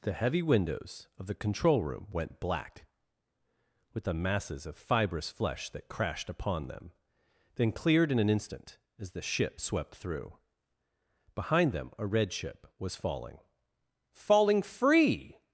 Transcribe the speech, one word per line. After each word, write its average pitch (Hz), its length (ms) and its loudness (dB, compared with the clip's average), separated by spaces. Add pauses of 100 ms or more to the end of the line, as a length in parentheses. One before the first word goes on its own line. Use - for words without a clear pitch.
The 98 100 -2
heavy 127 280 0
windows 101 680 0 (100)
of 92 80 -10
the 101 80 -4
control 113 480 2
room 69 280 -6
went 85 280 -4
black - 480 -4 (1040)
with 110 120 -8
the 87 100 -2
masses 87 500 -2
of 78 100 -10
fibrous 98 540 0
flesh - 420 -4
that - 200 -14
crashed 85 400 -4
upon 82 380 -4
them; - 260 -14 (600)
then 113 180 2
cleared 160 360 2
in 127 80 2
an 104 120 4
instant - 480 -2 (200)
as 92 140 -12
the 82 100 -10
ship - 380 -4
swept - 340 -4
through. - 440 -8 (1000)
Behind 156 380 2
them 65 240 -6
a 107 80 -4
red 101 260 2
ship - 340 -10 (120)
was 92 180 -6
falling 65 440 -6 (760)
falling 208 480 4
free! 254 800 2 (120)